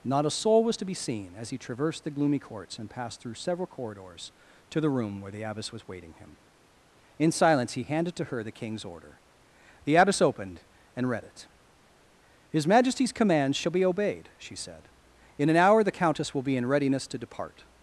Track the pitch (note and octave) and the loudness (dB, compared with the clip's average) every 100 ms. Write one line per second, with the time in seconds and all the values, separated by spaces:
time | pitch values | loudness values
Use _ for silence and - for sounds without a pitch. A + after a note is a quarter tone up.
0 | A#2 C#3 D3+ - A3 A3 A3+ A3 F#3+ F#3 | 0 0 0 0 4 6 4 -2 -6 -6
1 | - A2 F#2+ F#2+ A#2+ C3 - A#2+ D#3 D3+ | -6 -6 -8 -12 -10 -10 -8 -4 -4 -4
2 | D#3+ C#3+ D3 C#3+ - G#2+ F2 - G#2 - | -8 0 0 0 -4 -14 -12 -14 -12 -10
3 | A#2+ - B2 A2 - F3 F3+ - A#2 G2+ | -10 -10 -12 -8 -4 -4 -6 -8 -10 -10
4 | F#2 E2+ - _ - - _ D#3+ D3+ C3 | -16 -16 -18 _ -20 -20 _ 0 2 2
5 | G#2+ G2 G2 G#2 G#2+ G#2+ - A2+ - F#2 | -2 -4 -10 -8 -8 -6 -10 -12 -14 -14
6 | E2+ D#2 E2+ D2 _ _ _ _ _ _ | -16 -20 -20 -20 _ _ _ _ _ _
7 | _ - D#3+ - E3+ D3 A#2+ - A#2 D#3 | _ 2 2 6 4 6 2 -6 -4 -2
8 | E3+ - A#2 B2 A2 - A2+ A2 G2 E2+ | -2 -6 -8 -6 -8 -10 -10 -8 -10 -16
9 | D#2 - _ _ _ _ - - - D#3+ | -20 -20 _ _ _ _ -20 -10 2 6
10 | F#3+ F#3+ D#3+ A#2 F#2+ E2+ _ _ _ - | 6 4 2 0 -12 -14 _ _ _ -4
11 | B2+ A2 - - - _ _ _ _ _ | -2 -4 -8 -20 -20 _ _ _ _ _
12 | _ _ _ _ _ D#3 D3 A3 C4 - | _ _ _ _ _ -2 4 6 4 0
13 | B3+ - G#3+ D#3 C3+ C#3+ E3+ F3 F#3 F3+ | -2 2 4 4 2 0 0 2 0 0
14 | G3+ F2 - _ - G2 - D#2+ - _ | -2 -4 -12 _ -16 -14 -14 -16 -20 _
15 | _ _ - - D3 E3 F#3 A3 G3+ - | _ _ -20 -2 4 6 8 6 4 2
16 | F3 D3 - C#3+ C3 C3 B2 C#3+ C#3 C3+ | 0 0 -4 -4 -2 -2 2 2 2 0
17 | - C3 A#2 - E2 - - _ | -4 -12 -10 -10 -12 -12 -20 _